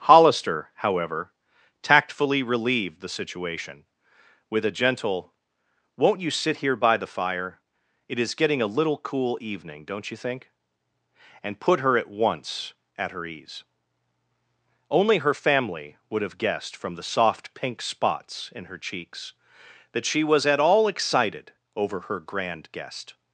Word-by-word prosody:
Hollister, 165 0 +8
however, - - -2 0.5
tactfully 145 -1 +5
relieved 120 -8 -1
the - - -10
situation, 85 -5 -7 0.7
with 110 0 -1
a 110 - +1
gentle," 125 -8 0 0.7
Won't 205 -2 +3
you 155 -4 -2
sit 155 +2 0
here 135 -1 0
by 115 -1 +5
the - - -7
fire? 90 -1 -5 0.5
It 130 - -6
is 120 -2 0
getting 150 -6 +2
a 105 -1 -3
little 155 -2 +1
cool 130 -4 -3
evening, 80 -8 -10
don't 100 +4 -8
you 115 - -10
think?" 125 +3 -7 0.9
and 105 0 -7
put 180 0 +3
her 130 -2 +4
at - - -7
once 105 +1 -2 0.2
at - - -4
her 85 - -8
ease. 80 -2 -12 1.3
Only 210 +1 +5
her 145 -1 +2
family 110 - 0
would 110 -1 -2
have 90 -4 -6
guessed - - -3
from - - -8
the 85 - -13
soft - - +1
pink - - -6
spots - - -3
in - - -12
her - - -13
cheeks 85 -1 -9 0.6
that - - -3
she 155 - +2
was 155 -2 +4
at 145 0 +4
all 215 +8 +6
excited 200 - 0 0.2
over 100 -1 -3
her 95 - -6
grand 90 -2 -7
guest. - - -11
120 Hz, 150 wpm, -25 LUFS, 90-145 Hz, 1.3 s, Hollister